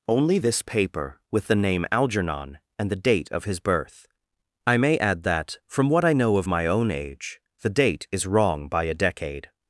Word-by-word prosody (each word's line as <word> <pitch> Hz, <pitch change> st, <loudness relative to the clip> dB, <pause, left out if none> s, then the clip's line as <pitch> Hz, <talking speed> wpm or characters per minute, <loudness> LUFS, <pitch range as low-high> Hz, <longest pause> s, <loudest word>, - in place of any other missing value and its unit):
Only 150 Hz, -, +3 dB
this 120 Hz, -11 st, +1 dB
paper 80 Hz, -10 st, -3 dB
with 110 Hz, -2 st, -2 dB
the 110 Hz, -, +4 dB
name 95 Hz, -4 st, +1 dB
Algernon 85 Hz, -, -1 dB, 0.2 s
and 100 Hz, -, -2 dB
the 100 Hz, -2 st, -5 dB
date -, -, +2 dB
of -, -, -4 dB
his 100 Hz, -4 st, -4 dB
birth. -, -, -3 dB, 0.6 s
I 120 Hz, 0 st, +5 dB
may 145 Hz, +6 st, +4 dB
add 95 Hz, -5 st, 0 dB
that, 80 Hz, -4 st, -1 dB
from 135 Hz, 0 st, +1 dB
what 170 Hz, +3 st, +4 dB
I 165 Hz, -, +6 dB
know 115 Hz, -7 st, +3 dB
of 95 Hz, -1 st, -1 dB
my 85 Hz, -3 st, 0 dB
own 110 Hz, +5 st, +1 dB
age, 70 Hz, -4 st, -8 dB, 0.2 s
the -, -, -1 dB
date -, -, +2 dB
is 95 Hz, -1 st, -2 dB
wrong 95 Hz, -8 st, +2 dB
by 85 Hz, +3 st, -1 dB
a 80 Hz, 0 st, -2 dB
decade." 70 Hz, -2 st, -3 dB
100 Hz, 200 wpm, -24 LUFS, 85-115 Hz, 0.6 s, I